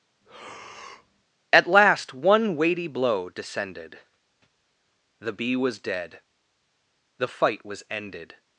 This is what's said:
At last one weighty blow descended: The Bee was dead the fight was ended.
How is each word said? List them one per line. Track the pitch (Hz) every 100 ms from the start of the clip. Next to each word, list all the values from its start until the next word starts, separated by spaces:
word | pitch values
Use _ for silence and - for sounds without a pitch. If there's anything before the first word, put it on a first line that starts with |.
| _ _ _ - - - - - - - _ _ _ _ _
At | 160 170
last | 196 202 165 -
one | 131 165 220 226 147
weighty | 165 175 170
blow | 127 127 101 90
descended: | 107 101 - 98 85 80 - _ _ _ _ _ _ _ _ _ _ _ _
The | 107
Bee | 98 117 127
was | 131 104
dead | 110 92 85 - _ _ _ _ _ _ _ _ _ _
the | 127
fight | - 147 107 101
was | 101 -
ended. | 107 104 87 80 - _